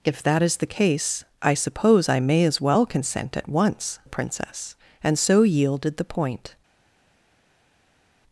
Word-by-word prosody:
"If 155 Hz, -3 st, -3 dB
that 155 Hz, +3 st, +2 dB
is 170 Hz, 0 st, +2 dB
the 160 Hz, -2 st, -5 dB
case, 170 Hz, -8 st, 0 dB, 0.2 s
I 145 Hz, -, +4 dB
suppose 200 Hz, +6 st, +3 dB
I -, -, +2 dB
may 150 Hz, +6 st, +2 dB
as 155 Hz, -3 st, +1 dB
well 145 Hz, -, +3 dB
consent 140 Hz, -, -4 dB
at -, -, -7 dB
once," -, -, -1 dB
the -, -, -31 dB
princess, -, -, -7 dB, 0.3 s
and 155 Hz, 0 st, +1 dB
so 195 Hz, +7 st, +5 dB
yielded 145 Hz, -6 st, +1 dB
the 170 Hz, -, -4 dB
point. 135 Hz, -, -7 dB
155 Hz, 150 wpm, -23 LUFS, 140-170 Hz, 0.3 s, so